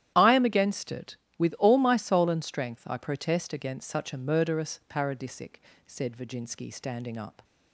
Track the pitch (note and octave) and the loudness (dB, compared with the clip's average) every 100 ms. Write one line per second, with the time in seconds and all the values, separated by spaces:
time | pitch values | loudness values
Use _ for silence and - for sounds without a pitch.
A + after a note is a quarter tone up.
0 | _ F3+ G#3 C4 B3 G3+ G3 - - B2+ | _ 6 6 6 4 2 2 -2 -8 -10
1 | - - _ - E3 - G3+ C4+ B3+ A#3+ | -10 -20 _ -2 0 4 6 6 6 2
2 | - F#3 F3 E3 - - B2 A#2 - B2 | 2 2 4 0 -4 -4 -4 -6 -8 -6
3 | - C#3+ - E3+ - C#3+ C3+ C3 - D#3 | -4 -4 -2 -2 -2 -8 -6 -8 -6 -8
4 | - C3+ C3 D#3+ E3 D#3+ D#3 - _ D3 | -6 -6 0 2 2 -2 -4 -10 _ -4
5 | C#3+ C3 B2+ - - - - _ _ - | -2 -4 -8 -10 -16 -16 -20 _ _ -6
6 | B2+ A#2 A#2+ B2 A#2 - A#2+ - C3+ A#2+ | -6 -6 -10 -8 -8 -10 -12 -8 -8 -6
7 | A#2+ A2+ G#2 - _ _ _ | -8 -8 -10 -14 _ _ _